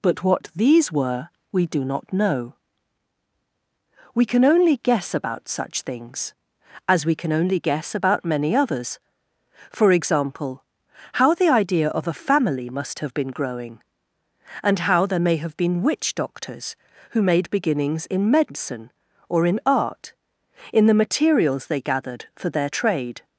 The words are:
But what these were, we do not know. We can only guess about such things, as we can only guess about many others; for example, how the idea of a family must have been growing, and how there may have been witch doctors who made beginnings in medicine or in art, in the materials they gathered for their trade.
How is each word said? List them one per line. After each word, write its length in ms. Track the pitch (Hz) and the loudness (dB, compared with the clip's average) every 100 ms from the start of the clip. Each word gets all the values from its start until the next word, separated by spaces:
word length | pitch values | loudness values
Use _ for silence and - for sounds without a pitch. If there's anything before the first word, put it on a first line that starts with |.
But 220 | 185 156 | 0 0
what 260 | 185 190 - | 0 0 -2
these 360 | 165 240 330 294 | -2 4 4 4
were, 380 | 151 127 123 160 _ _ | -2 -2 -4 -8 _ _
we 160 | 185 175 | -2 0
do 180 | 151 | -2
not 260 | 131 135 - | -2 -6 -4
know. 440 | 190 208 135 120 _ _ _ _ _ _ _ _ _ _ _ _ _ _ _ - | -2 0 0 -4 _ _ _ _ _ _ _ _ _ _ _ _ _ _ _ -6
We 120 | 226 | 0
can 180 | 247 247 | 2 4
only 340 | 262 339 349 277 | 6 6 4 2
guess 360 | - 214 - | 2 0 0
about 340 | 165 - 117 - | -4 -4 -8 -8
such 360 | - 147 - | -8 -8 -8
things, 500 | - 123 120 131 - _ _ _ _ - - | -8 -10 -10 -10 -10 _ _ _ _ -8 0
as 180 | 180 | 2
we 100 | 151 | 2
can 160 | 160 160 | -2 0
only 280 | 156 180 185 | 0 0 0
guess 340 | 160 151 - | 0 -2 -4
about 300 | 165 185 202 | -2 0 0
many 300 | 170 147 151 | 0 -2 0
others; 440 | 233 277 131 123 - _ _ _ _ _ _ - | 0 0 -4 -6 -14 _ _ _ _ _ _ -20
for 220 | - 208 | 2 4
example, 760 | 180 - 156 139 - 139 131 _ _ _ - - | 4 2 0 0 -6 -10 -10 _ _ _ -20 -10
how 220 | - 269 | 2 2
the 140 | 339 359 | 4 4
idea 400 | 247 185 175 151 | 2 2 0 0
of 180 | - 160 | -2 -4
a 120 | 151 | -6
family 500 | - 190 220 131 123 | 0 2 2 -2 -6
must 300 | 131 135 - | -8 -8 -8
have 160 | 143 | -6
been 160 | - 135 | -4 -4
growing, 520 | 123 135 123 120 113 _ _ _ _ _ _ - - | -4 -6 -6 -10 -16 _ _ _ _ _ _ -20 -4
and 160 | 202 196 | 0 0
how 260 | 165 175 185 | 2 2 2
there 200 | 180 175 | 0 0
may 100 | 165 | 0
have 200 | 160 - | -2 -2
been 260 | 175 175 | -2 0
witch 320 | 226 302 - | -2 -2 -6
doctors 600 | - 139 - - 123 - - _ _ - | -6 -8 -8 -14 -12 -14 -14 _ _ -6
who 120 | 233 | 0
made 280 | 190 175 175 | 2 2 0
beginnings 560 | 202 170 147 143 160 - | -2 -2 0 -2 -2 -4
in 240 | 185 208 | -2 2
medicine 600 | 302 302 - - 113 113 _ _ _ _ | 2 0 -6 -10 -10 -12 _ _ _ _
or 180 | 175 175 | 0 2
in 140 | 202 - | 0 2
art, 480 | 262 123 - - _ _ _ _ _ - | 0 0 -6 -20 _ _ _ _ _ 0
in 140 | 220 214 | 4 6
the 140 | 214 | 4
materials 680 | 214 - 320 294 156 135 - | 2 2 2 4 2 -2 -4
they 160 | 147 | -6
gathered 440 | 139 131 131 120 - _ | -2 -4 -4 -12 -16 _
for 140 | 175 | -4
their 200 | 147 143 | -2 -4
trade. 540 | - 233 165 123 117 _ | -2 -2 -2 -6 -10 _